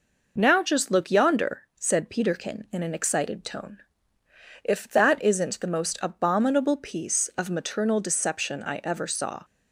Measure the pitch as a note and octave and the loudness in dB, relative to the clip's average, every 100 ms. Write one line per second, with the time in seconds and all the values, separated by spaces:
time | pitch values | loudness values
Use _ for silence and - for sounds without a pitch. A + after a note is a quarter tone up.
0 | _ _ _ - A3+ F4+ F4+ C#4+ - F#3 | _ _ _ 2 4 4 4 0 2 0
1 | F3 F#3+ D4 C4+ - - _ _ - E3+ | 4 4 4 4 0 -4 _ _ 0 0
2 | - - - F3 - - - F3+ E3 D#3+ | 0 -2 0 -2 -6 -12 -8 -6 -4 -4
3 | - D#3 D3 - - - - G3+ _ _ | -2 0 -2 -6 -10 -12 -12 -18 _ _
4 | _ _ _ _ - - - G3+ - - | _ _ _ _ -20 -8 -2 -2 0 4
5 | A#3 D#4 G#3 F#3 E3 - F3+ E3 E3+ - | 4 4 2 2 -2 -4 -2 -2 -2 -4
6 | F#3 - F3 F#3+ B3 C#4 C4+ C#4+ - E3+ | -8 -2 2 4 4 2 2 -2 -4 -10
7 | - - - - F3+ F#3 - - A3 G#3+ | -4 -4 -2 -6 -4 -6 -4 -2 0 0
8 | G3 - E3 D#3+ - D3 - C#3+ - E3+ | 0 -2 -2 -2 -6 -6 -6 -6 -4 -4
9 | - - - - - _ _ | -4 -4 -4 -6 -14 _ _